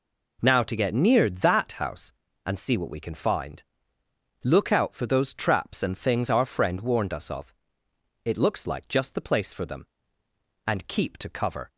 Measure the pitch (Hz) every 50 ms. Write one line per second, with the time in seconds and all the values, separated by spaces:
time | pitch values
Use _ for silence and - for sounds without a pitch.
0 | _ _ _ _ _ _ _ _ - 127 131 123 113 - 113 101 104 92 85 120
1 | 160 220 262 233 139 104 92 92 - 165 196 220 - - - - 76 64 - -
2 | - - _ _ _ _ _ _ _ - 101 - - - 123 95 82 58 64 85
3 | - 85 80 - - 113 101 80 69 73 - - _ _ _ _ _ _ _ _
4 | _ _ _ _ _ _ _ _ - 123 151 196 - - 220 156 107 - - -
5 | 127 110 135 131 139 - - - - 175 147 92 - _ - - - 92 92 -
6 | - 131 120 120 123 120 120 117 127 - - - 117 90 90 92 107 123 120 117
7 | 101 92 85 76 - - 73 67 73 - _ _ _ _ _ _ _ _ _ _
8 | _ _ _ _ _ 117 107 - 117 175 - - - - 71 67 - _ - 131
9 | 135 - - - - - 147 110 95 - - - 90 69 69 65 - _ _ _
10 | _ _ _ _ _ _ _ _ _ _ _ _ _ - 107 92 - - - -
11 | 160 - - - - 98 - - 113 92 - 71 62 - _